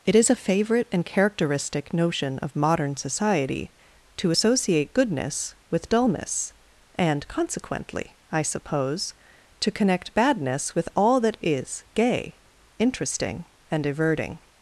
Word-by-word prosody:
"It 190 Hz, -, +3 dB
is 230 Hz, +3 st, +8 dB
a -, -, +6 dB
favorite 220 Hz, +3 st, +1 dB
and 175 Hz, -4 st, 0 dB
characteristic 155 Hz, -8 st, 0 dB
notion 170 Hz, -6 st, 0 dB
of 155 Hz, -1 st, -7 dB
modern 150 Hz, -1 st, +2 dB
society 140 Hz, +3 st, -1 dB, 0.4 s
to 180 Hz, -, +1 dB
associate 190 Hz, -, +3 dB
goodness 170 Hz, -, 0 dB, 0.2 s
with 165 Hz, -, -2 dB
dullness, 235 Hz, +2 st, +1 dB, 0.4 s
and 150 Hz, -6 st, +1 dB
consequently, 335 Hz, +1 st, -5 dB, 0.2 s
I 160 Hz, -1 st, +1 dB
suppose, 145 Hz, +4 st, -2 dB, 0.5 s
to 215 Hz, -, +2 dB
connect 185 Hz, -4 st, +1 dB
badness 180 Hz, -, +1 dB
with 170 Hz, -, 0 dB
all 235 Hz, +7 st, +5 dB
that 220 Hz, -1 st, +1 dB
is 150 Hz, -7 st, -2 dB
gay, 230 Hz, +2 st, +1 dB, 0.4 s
interesting, 220 Hz, -6 st, -1 dB, 0.3 s
and 160 Hz, -1 st, 0 dB
diverting. 160 Hz, +2 st, -1 dB
170 Hz, 125 wpm, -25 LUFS, 145-220 Hz, 0.5 s, is